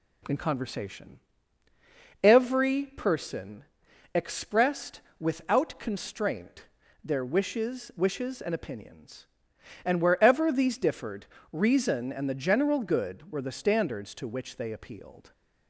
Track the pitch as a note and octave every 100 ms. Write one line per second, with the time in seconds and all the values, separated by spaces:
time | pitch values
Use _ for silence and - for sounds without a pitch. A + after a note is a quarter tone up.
0 | _ _ - C#3+ E3+ C3+ B2 - G2+ -
1 | - - _ _ _ _ _ _ _ -
2 | - _ G3+ B3 B3 C4 C4 C4+ C#4 -
3 | G#3 D#3 - A#2 G2 G#2+ - _ _ _
4 | _ G3+ - - - G#3+ C4 C#4+ - -
5 | _ _ D#3+ - - A3+ D#4 - - G3+
6 | - - G#3 G#2+ F2 - - _ _ _
7 | - C#3 B2+ E3+ F#3+ A#3 A3 B3+ - -
8 | F#3+ - B3+ C4 - E3 - A#2+ - E2
9 | D2 - - _ _ _ - - - F3+
10 | F3 F3+ A3 C4+ D#4+ C4 C4 - F3 -
11 | A2+ G2+ - - - D#3 G#3+ C4+ A#3+ C3
12 | B2 C3+ C#3 C3+ D3 A3 D4 D4 F#3+ D3
13 | F#2+ F#2+ - D3+ C3 - G3+ A3 E3+ G#2+
14 | G#2+ - B2 B2 - - A#2 G#2+ - G2+
15 | D2+ - - _ _ _